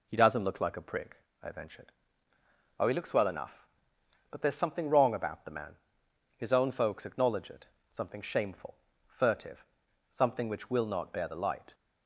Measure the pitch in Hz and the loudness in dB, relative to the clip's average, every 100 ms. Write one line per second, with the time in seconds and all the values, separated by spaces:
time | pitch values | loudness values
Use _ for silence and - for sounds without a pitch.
0 | _ 107 113 117 98 - 87 - - 78 | _ 6 6 6 -2 -2 -4 -4 -6 -8
1 | - - _ _ 87 82 80 - - _ | -8 -20 _ _ -12 -12 -14 -16 -20 _
2 | _ _ _ _ _ _ _ _ 113 131 | _ _ _ _ _ _ _ _ 0 0
3 | - 131 98 80 64 - _ _ _ _ | 0 2 2 -2 -10 -14 _ _ _ _
4 | _ _ _ 147 147 139 165 160 156 147 | _ _ _ -2 -2 0 -2 -2 4 6
5 | 131 104 78 78 - 76 76 - _ _ | 6 2 -4 -6 -12 -12 -12 -16 _ _
6 | _ _ _ _ 113 127 135 123 113 95 | _ _ _ _ 0 2 2 0 0 0
7 | - - 127 104 90 - - _ _ - | -10 0 0 0 -6 -20 -20 _ _ -10
8 | 95 104 - 123 104 90 - _ _ _ | -10 -10 -4 -4 -4 -10 -16 _ _ _
9 | _ - 123 104 - 65 _ _ _ _ | _ 0 2 2 -8 -16 _ _ _ _
10 | _ - 123 - 117 101 - 123 110 95 | _ 0 2 2 -4 -4 -2 0 0 -4
11 | 78 98 80 80 95 73 - - _ _ | -4 -4 -4 -2 -4 -4 -12 -20 _ _